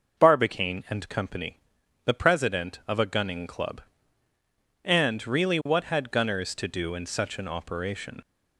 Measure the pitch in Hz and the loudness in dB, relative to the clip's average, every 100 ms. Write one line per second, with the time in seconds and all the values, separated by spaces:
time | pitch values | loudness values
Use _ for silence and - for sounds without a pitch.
0 | _ _ 160 147 113 - 92 90 - 104 | _ _ 8 8 4 0 -4 -4 -6 -6
1 | - - 98 90 82 - _ _ _ _ | -4 -4 -4 -6 -8 -10 _ _ _ _
2 | - 120 160 175 123 92 87 - - 107 | -2 4 4 4 0 -2 -6 -10 -4 -2
3 | 104 104 98 87 85 - 87 - - _ | 0 -2 -2 -6 -10 -8 -8 -8 -18 _
4 | _ _ _ _ _ _ _ _ - 175 | _ _ _ _ _ _ _ _ 0 2
5 | 139 110 - 135 185 170 143 151 - 160 | 2 -2 -2 0 2 0 2 0 0 -4
6 | 123 120 113 95 92 - 95 92 85 87 | 0 0 0 0 -4 -6 -6 -4 -4 -6
7 | 87 - 101 - 92 85 - 85 92 101 | -6 -4 -4 -6 -6 -8 -6 -6 -6 -6
8 | - - - _ _ | -10 -14 -20 _ _